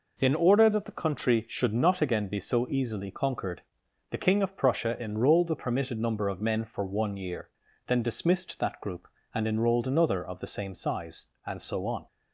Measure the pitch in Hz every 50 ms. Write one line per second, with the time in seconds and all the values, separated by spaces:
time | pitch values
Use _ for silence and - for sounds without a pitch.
0 | _ _ _ _ 135 127 139 151 170 180 202 202 220 220 202 208 - - - -
1 | - 160 147 - - 135 120 113 - - - - 131 113 104 120 135 175 185 -
2 | - 104 117 107 104 95 104 101 - - - 120 123 123 139 135 131 117 110 101
3 | 101 98 - - - 135 127 - - - - - _ _ _ _ _ _ _ _
4 | _ _ - - - 180 196 202 202 - - - - 131 110 - - 113 120 -
5 | 117 107 104 107 117 139 160 175 175 165 160 - - 123 120 131 131 - 120 110
6 | 113 117 113 101 104 98 98 90 107 113 110 110 113 - - - 98 95 98 104
7 | 110 104 101 98 95 90 87 82 - _ _ _ _ _ _ _ _ - 123 123
8 | 110 120 - - - 165 185 - - - - _ 120 101 - - - 104 90 87
9 | _ - _ _ _ _ - 113 110 110 110 110 113 120 117 120 113 131 135 160
10 | 170 135 101 90 87 90 92 - - - - - 101 98 95 - - 151 127 95
11 | 85 82 78 - - _ _ _ _ 101 98 95 - - 107 95 92 110 120 90
12 | 78 _ _ _ _ _